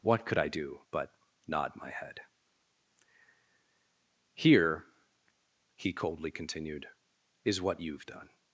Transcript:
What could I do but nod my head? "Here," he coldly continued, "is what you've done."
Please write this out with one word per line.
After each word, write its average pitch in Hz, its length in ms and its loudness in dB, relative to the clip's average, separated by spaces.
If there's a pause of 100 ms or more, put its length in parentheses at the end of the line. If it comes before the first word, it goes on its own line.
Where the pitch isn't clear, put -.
What 113 240 4
could - 140 2
I 76 80 2
do 73 420 -6
but 71 240 -4 (340)
nod 76 280 -2
my - 160 -12
head? - 320 -12 (2000)
"Here," 85 540 6 (880)
he - 160 -2
coldly 80 400 -4
continued, 78 560 -8 (560)
"is 95 180 2
what 90 200 -2
you've 76 240 -8
done." - 240 -16 (240)